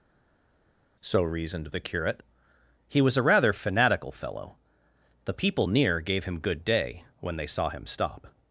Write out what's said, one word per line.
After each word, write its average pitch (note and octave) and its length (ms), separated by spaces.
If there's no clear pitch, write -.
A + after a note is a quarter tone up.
So F#2+ 220
reasoned E2 440
the F2+ 140
curate; F2 440
he C#3+ 120
was C3+ 160
a B2 60
rather D3 300
fanatical G2 580
fellow. G1+ 460
The G2 80
people C#3 360
near F#2 340
gave F#2+ 240
him F2+ 140
'good E2 260
day' F#2 380
when E2+ 180
they D2+ 100
saw D#2+ 220
him D2 160
stop. - 480